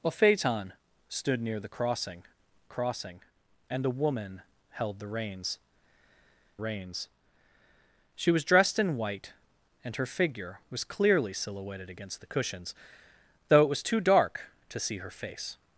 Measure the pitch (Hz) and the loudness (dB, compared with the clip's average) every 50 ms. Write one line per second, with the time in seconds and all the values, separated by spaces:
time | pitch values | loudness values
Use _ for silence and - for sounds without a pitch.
0 | - 247 - - 220 208 208 - - 131 117 107 98 92 - _ _ _ _ _ | -2 -2 2 6 6 6 6 4 2 0 0 0 -4 -10 -14 _ _ _ _ _
1 | _ _ - - - 143 131 120 117 113 110 107 98 98 - - 120 120 120 - | _ _ -12 -4 0 0 0 0 0 -2 -4 -4 -6 -8 -4 -2 -2 -2 0 -2
2 | - 95 87 87 - - _ _ _ _ _ _ _ _ - - 123 123 120 - | -4 -8 -8 -14 -16 -20 _ _ _ _ _ _ _ _ -6 -2 -2 -2 -2 -4
3 | - 95 87 90 - _ _ _ _ _ _ _ _ _ 127 131 131 135 123 131 | -10 -12 -14 -16 -20 _ _ _ _ _ _ _ _ _ -4 0 0 0 0 2
4 | 147 151 135 113 104 95 95 92 - _ _ _ _ _ - - 117 107 98 98 | 0 0 0 0 -4 -6 -10 -14 -16 _ _ _ _ _ -6 -4 -4 -4 -4 -6
5 | 104 104 107 113 113 104 95 92 90 - - - _ _ _ _ _ _ _ _ | -8 -6 -4 -4 -4 -6 -8 -8 -8 -8 -8 -8 _ _ _ _ _ _ _ _
6 | _ _ _ _ _ _ _ _ _ _ _ - 107 110 110 101 92 92 87 - | _ _ _ _ _ _ _ _ _ _ _ -6 -6 -4 -4 -4 -8 -8 -10 -10
7 | - _ _ _ _ _ _ _ _ _ _ _ _ _ _ _ _ _ _ _ | -12 _ _ _ _ _ _ _ _ _ _ _ _ _ _ _ _ _ _ _
8 | _ _ _ - - 170 170 160 147 - 180 180 190 - - - 208 185 147 117 | _ _ _ 0 2 4 4 4 4 6 6 6 6 6 2 0 0 0 0 0
9 | 110 104 101 98 - - - _ _ _ _ _ _ _ _ _ - 123 110 - | -2 -4 -4 -6 -10 -18 -20 _ _ _ _ _ _ _ _ _ -10 -8 -4 -4
10 | 131 - - - 185 160 120 107 92 87 101 - _ _ 131 120 - _ - - | -6 -6 0 0 0 0 0 -6 -10 -10 -12 -16 _ _ -8 -8 -8 _ -2 2
11 | 202 208 202 165 120 98 92 - - 110 101 98 98 98 98 95 92 90 90 90 | 4 6 6 4 4 0 -4 -6 -6 -6 -6 -8 -6 -8 -8 -8 -10 -12 -12 -14
12 | 101 95 - - - _ - 139 123 - - 90 87 - - - - - - - | -12 -12 -12 -14 -14 _ -2 -2 -2 -2 -6 -8 -12 -14 -14 -16 -20 -20 -20 -20
13 | - - - _ _ _ _ _ _ _ 151 147 151 143 139 - - - 226 226 | -20 -20 -20 _ _ _ _ _ _ _ 8 8 8 6 2 -4 -2 0 0 2
14 | 175 185 196 180 110 85 _ - - - _ _ _ _ - 117 - - 110 92 | 4 6 6 6 6 4 _ -12 -16 -16 _ _ _ _ -8 -8 -6 -6 -6 -6
15 | 95 92 - - - 95 - - - - - _ _ _ _ | -8 -12 -10 -10 -12 -12 -10 -12 -12 -12 -14 _ _ _ _